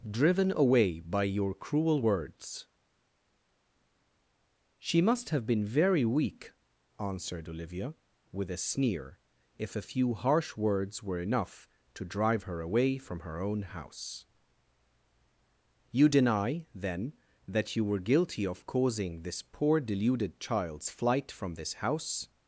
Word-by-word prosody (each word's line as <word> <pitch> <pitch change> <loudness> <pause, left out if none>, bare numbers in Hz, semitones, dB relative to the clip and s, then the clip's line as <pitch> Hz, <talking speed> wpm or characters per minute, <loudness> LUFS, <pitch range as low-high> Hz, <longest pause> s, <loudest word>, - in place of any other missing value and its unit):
"Driven 180 - +4
away 125 - +5
by 95 +5 -1
your 100 0 0
cruel 150 +6 +1
words." 100 - -2 2.1
"She 170 - +3
must 235 +3 +2
have 145 -7 0
been 110 -3 +1
very 150 - +4
weak," 130 +7 0 0.5
answered 90 -4 -5
Olivia, 90 - -7 0.4
with 100 +1 -5
a 90 - -5
sneer, 105 - -1 0.4
"if - - -6
a - - -3
few 125 -2 0
harsh 145 +7 +1
words 100 -1 -1
were 90 -3 -4
enough 110 +2 -2 0.3
to 95 - -8
drive 105 +3 +1
her 85 -2 -6
away 120 +11 +2
from 90 -11 -9
her 85 0 -8
own 105 +1 -2
house." 95 - -10 1.7
"You 145 +5 +7
deny, 135 +3 +3
then, 95 - -5 0.3
that 110 -1 -1
you 115 - +2
were 105 -1 0
guilty 120 - +2
of 90 0 -7
causing 105 -10 0
this 90 -1 -5
poor 155 +2 +2
deluded 110 -1 0
child's 90 -10 -3
flight 125 +3 0
from 95 -5 -7
this 80 0 -5
house?" 150 +7 -1
110 Hz, 130 wpm, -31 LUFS, 95-135 Hz, 2.1 s, You